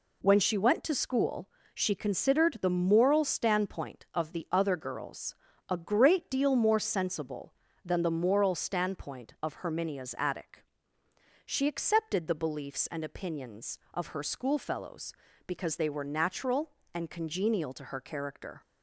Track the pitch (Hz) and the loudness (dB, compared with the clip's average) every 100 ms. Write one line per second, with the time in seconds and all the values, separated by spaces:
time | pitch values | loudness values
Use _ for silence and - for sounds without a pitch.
0 | _ _ 190 202 - 208 214 349 - 294 | _ _ 4 4 4 2 2 2 -2 -4
1 | - 247 170 - 190 _ _ - - 196 | 0 0 0 -2 -10 _ _ -4 -2 0
2 | 208 185 - 269 330 - 185 180 185 214 | -2 0 2 4 2 2 0 2 6 6
3 | 262 302 302 - 226 208 208 - 123 - | 6 4 2 0 2 2 0 -4 -8 -8
4 | - 170 160 170 - 185 196 175 131 120 | -6 -4 -2 -6 0 2 2 0 -2 -6
5 | 98 - - - _ _ - 180 165 208 | -8 -10 -12 -12 _ _ -6 -6 0 6
6 | 269 359 _ 262 277 262 220 214 - 196 | 6 6 _ 0 2 4 4 2 0 -2
7 | 185 - 135 120 - _ _ _ 175 175 | -2 -4 -8 -10 -12 _ _ _ -2 0
8 | 170 165 180 202 202 175 - 185 180 190 | 2 2 2 4 2 0 -4 -2 -2 -4
9 | - 131 113 - 156 - 175 160 165 139 | -8 -10 -14 -6 -6 -4 -4 -2 -2 -4
10 | 127 - 143 - - - _ _ _ _ | -8 -2 -2 -2 -6 -20 _ _ _ _
11 | _ _ _ _ - - 277 - - 440 | _ _ _ _ -8 0 0 0 2 2
12 | 440 185 160 160 165 151 139 - - 160 | 4 -2 0 -2 0 -2 -6 -6 -6 -4
13 | 156 - 185 156 123 107 - - _ - | -6 -6 -6 -4 -6 -10 -12 -12 _ -8
14 | 170 151 147 - 262 285 - 120 92 50 | -6 -6 -6 -4 -2 -2 -2 -6 -6 -12
15 | - - _ _ - 117 170 - 147 143 | -14 -16 _ _ -10 -4 -4 0 -2 0
16 | 143 151 170 - 262 262 320 _ _ 175 | -2 0 -2 -2 -2 -2 -2 _ _ -8
17 | 170 170 160 165 208 214 139 131 131 131 | -6 -6 -6 -2 0 0 -2 -8 -8 -10
18 | - 143 143 - 87 143 _ _ | -6 -6 -6 -8 -14 -14 _ _